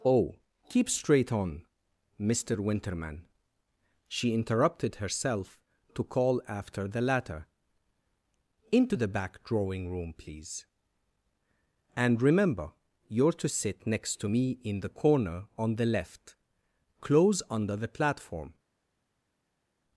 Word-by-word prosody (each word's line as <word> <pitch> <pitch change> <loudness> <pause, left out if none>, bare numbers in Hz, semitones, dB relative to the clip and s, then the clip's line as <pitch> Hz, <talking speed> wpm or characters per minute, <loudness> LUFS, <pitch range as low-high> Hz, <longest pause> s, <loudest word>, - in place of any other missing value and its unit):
"Oh, 130 -1 +4 0.3
keep 250 -1 +2
straight 145 - +4
on, 90 -7 -3 0.5
Mister 115 +1 0
Winterman!" 90 -6 -4 0.8
she 120 -2 -1
interrupted 115 +9 +1
herself 100 +1 -3 0.3
to - - -3
call 125 -1 +1
after 100 -1 -7
the 110 +4 -4
latter. 125 -11 -1 1.3
"Into 235 -1 +5
the 155 - 0
back 95 -2 -6
drawing 95 -5 -3
room, 85 -2 -7
please! 75 0 -12 1.3
And 120 -1 +3
remember, 155 - +4 0.4
you're 145 +9 +3
to 160 - -2
sit 105 -9 -2
next 110 -1 -1
to 105 - -2
me 125 +4 +1
in 105 -3 -4
the - - -7
corner 110 - +2
on 110 0 0
the 115 +1 +1
left, 110 -3 -4 0.6
close 180 +7 +5
under 105 -2 -2
the 110 +2 -5
platform." 150 -2 -3
115 Hz, 115 wpm, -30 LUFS, 100-130 Hz, 1.3 s, Into